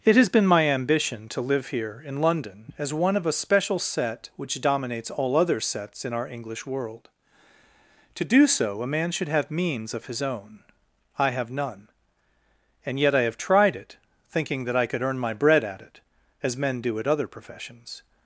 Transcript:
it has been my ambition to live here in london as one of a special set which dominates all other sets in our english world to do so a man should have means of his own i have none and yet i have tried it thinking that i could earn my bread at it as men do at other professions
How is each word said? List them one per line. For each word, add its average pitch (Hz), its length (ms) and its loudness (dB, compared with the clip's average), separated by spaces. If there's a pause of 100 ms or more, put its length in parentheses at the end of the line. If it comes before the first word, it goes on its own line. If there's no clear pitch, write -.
it 214 120 6
has 240 140 6
been 208 180 4
my 165 200 6
ambition 131 600 0
to - 120 -6
live 131 260 -2
here 113 360 -6
in 143 180 -6
london 117 580 -2
as 147 120 -4
one 175 240 0
of 175 120 -2
a 160 40 0
special 196 460 0
set - 580 -4
which - 240 -8
dominates 127 520 -2
all 131 240 -2
other 160 240 2
sets - 440 -8
in 123 100 -6
our 120 140 -4
english 113 380 -10
world 123 440 -8 (1040)
to 160 100 -4
do 269 220 6
so 107 340 -2
a 120 60 -4
man 160 240 -2
should 170 160 -4
have 147 240 0
means 147 420 -4
of 117 140 -8
his 120 160 -6
own 107 380 -8 (580)
i 139 100 4
have 120 220 -4
none 123 380 -6 (920)
and 135 160 -4
yet 143 140 6
i 135 80 6
have 117 160 0
tried 196 380 4
it - 220 -14 (300)
thinking 147 360 -4
that 120 120 -2
i 123 120 2
could 123 160 -2
earn 131 160 -2
my 113 160 -4
bread 147 280 6
at 98 180 -10
it - 200 -20 (400)
as 127 160 -4
men 131 240 -2
do 113 160 -2
at 110 80 -6
other 143 220 0
professions - 760 -16 (240)